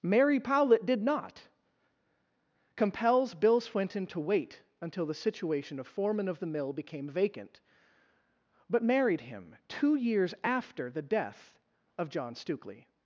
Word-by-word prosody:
Mary 260 Hz, +10 st, +5 dB
Powlett 270 Hz, -1 st, +5 dB
did 255 Hz, -3 st, +2 dB
not 290 Hz, +6 st, -2 dB, 1.3 s
compels 235 Hz, +2 st, +3 dB
Bill 220 Hz, +8 st, +6 dB
Swinton 205 Hz, -4 st, -3 dB
to 175 Hz, -, -7 dB
wait 180 Hz, +7 st, -1 dB, 0.2 s
until 170 Hz, +1 st, -4 dB
the 155 Hz, -, -4 dB
situation 155 Hz, -6 st, -3 dB
of 130 Hz, -, -9 dB
foreman 205 Hz, +4 st, -2 dB
of 180 Hz, -3 st, -4 dB
the 180 Hz, -, -5 dB
mill 145 Hz, -3 st, -4 dB
became 150 Hz, -1 st, -9 dB
vacant, 195 Hz, +7 st, -3 dB, 1.1 s
but 235 Hz, -, +3 dB
married 245 Hz, -7 st, +3 dB
him 100 Hz, -9 st, -16 dB
two 295 Hz, +1 st, +2 dB
years 220 Hz, -9 st, +1 dB
after 240 Hz, -, -2 dB
the 155 Hz, +5 st, -7 dB
death 215 Hz, +10 st, -4 dB, 0.4 s
of 175 Hz, -3 st, -4 dB
John 120 Hz, -3 st, -6 dB
Stukeley. -, -, -9 dB
200 Hz, 140 wpm, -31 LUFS, 155-235 Hz, 1.3 s, Bill